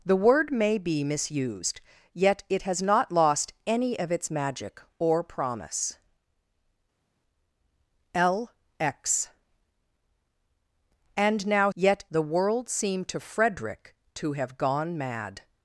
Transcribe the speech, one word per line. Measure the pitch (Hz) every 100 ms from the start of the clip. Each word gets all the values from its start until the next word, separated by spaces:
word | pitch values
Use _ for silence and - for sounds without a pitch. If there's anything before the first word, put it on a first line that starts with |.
The | 180
word | 190 208 285 302
may | 247 214 220
be | 175 151
misused, | 143 147 - 151 127 98 - - - - _
yet | 175 190 196 _
it | 190
has | 202 180
not | 190 214 -
lost | 170 156 147 - _ -
any | 226 247 240
of | 156
its | 170 -
magic | 156 139 131 101 - - _
or | 165 160
promise. | 170 - 131 117 78 - - - _ _ _ _ _ _ _ _ _ _ _ _ _ _ _ _ _ _ _ _ _
L | 180 180 190 240 _ _ _
X | 151 - - - - _ _ _ _ _ _ _ _ _ _ _ _ _ _ _ _ _ _
And | - 208 214
now, | 196 208 202
yet, | 190 190 196 -
the | 160
world | 151 170 196 233 -
seemed | - 208 185 180
to | 160
Frederick | - - 226 170 110 - - _ _ -
to | 156
have | 143 127 131
gone | 139 139 165 170
mad. | 131 117 104 98 _ _